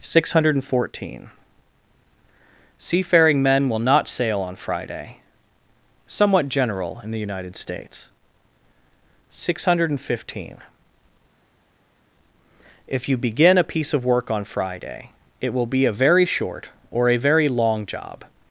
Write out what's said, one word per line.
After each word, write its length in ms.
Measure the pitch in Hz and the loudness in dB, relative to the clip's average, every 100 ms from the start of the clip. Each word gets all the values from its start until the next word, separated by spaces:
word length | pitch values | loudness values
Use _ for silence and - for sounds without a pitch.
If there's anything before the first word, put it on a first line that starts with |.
Six 280 | - 165 - | 4 4 4
hundred 320 | 165 156 139 | 2 2 0
fourteen. 640 | - 123 110 - 92 64 - - _ _ _ _ _ _ _ _ _ _ _ _ _ | 0 -2 -2 -6 -10 -12 -18 -20 _ _ _ _ _ _ _ _ _ _ _ _ _
Seafaring 680 | _ - 185 180 170 160 143 | _ -2 0 4 4 6 4
men 260 | 135 135 139 | 4 4 2
will 80 | 110 | 0
not 300 | 120 147 - | 4 4 2
sail 320 | - 117 104 | 0 0 0
on 160 | 92 | -2
Friday. 640 | 92 - 87 90 82 76 120 _ _ _ _ _ _ _ _ - | -6 -6 -6 -6 -10 -12 -18 _ _ _ _ _ _ _ _ -6
Somewhat 420 | - 208 190 143 | 0 4 2 0
general 500 | 139 123 98 87 92 | 0 0 -2 -6 -6
in 80 | 107 | -8
the 80 | 110 | -6
United 360 | 104 95 92 | -6 -6 -8
States. 520 | 90 - 90 - - - _ _ _ _ _ _ _ _ _ _ _ _ | -10 -8 -10 -10 -16 -16 _ _ _ _ _ _ _ _ _ _ _ _
Six 360 | - - 165 | -2 -2 0
hundred 360 | - 175 165 143 | 0 2 2 -2
fifteen. 540 | - 120 - 104 82 - - _ _ _ _ _ _ _ _ _ _ _ _ _ _ _ _ _ _ _ - _ - | -2 -4 -4 -12 -12 -16 -20 _ _ _ _ _ _ _ _ _ _ _ _ _ _ _ _ _ _ _ -20 _ -8
If 200 | 131 - | -6 -2
you 80 | 127 | -2
begin 400 | 120 113 165 185 | -2 4 4 6
a 80 | |
piece 300 | 165 160 147 | 2 -2 -2
of 100 | 139 | -2
work 260 | 123 123 - | 2 0 0
on 140 | 110 | -6
Friday, 680 | 101 - 92 90 69 58 - _ _ _ | -4 -6 -6 -6 -12 -12 -16 _ _ _
it 140 | 127 | -4
will 120 | 127 120 | -2 0
be 200 | 131 131 | 2 0
a 80 | |
very 320 | 104 135 180 180 | 2 4 4 2
short 400 | - 95 85 - _ _ | 0 -4 -6 -14 _ _
or 180 | 120 123 | 0 2
a 80 | 120 | 2
very 320 | 139 160 151 | 2 2 2
long 380 | 120 113 110 104 | 2 0 0 -4
job. 400 | - - - - _ _ | -8 -10 -16 -20 _ _